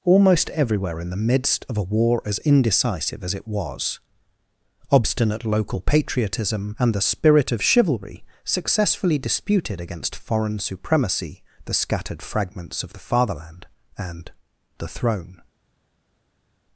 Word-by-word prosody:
Almost 185 -1 +6
everywhere 100 - -1
in 85 +1 -7
the - - -6
midst 125 +7 +1
of 115 - -5
a 105 - 0
war 115 +5 +1
as 105 0 -2
indecisive 115 - +2
as 90 +1 -2
it 100 - -9
was 105 -4 -3 0.9
obstinate 115 -3 +2
local 110 -3 -1
patriotism 105 - -1
and 120 -3 +2
the 100 - -2
spirit 150 +6 +4
of 110 - -2
chivalry 150 - +2 0.2
successfully 195 -6 +2
disputed 145 - -1
against 85 -1 -6
foreign 110 -1 -2
supremacy 95 - -1 0.2
the - - -8
scattered - - -1
fragments 90 -4 -5
of - - -12
the - - -16
fatherland 90 -8 -2 0.3
and 85 -2 -9 0.5
the - - -6
throne. 95 -7 -4
110 Hz, 125 wpm, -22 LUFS, 95-130 Hz, 0.9 s, Almost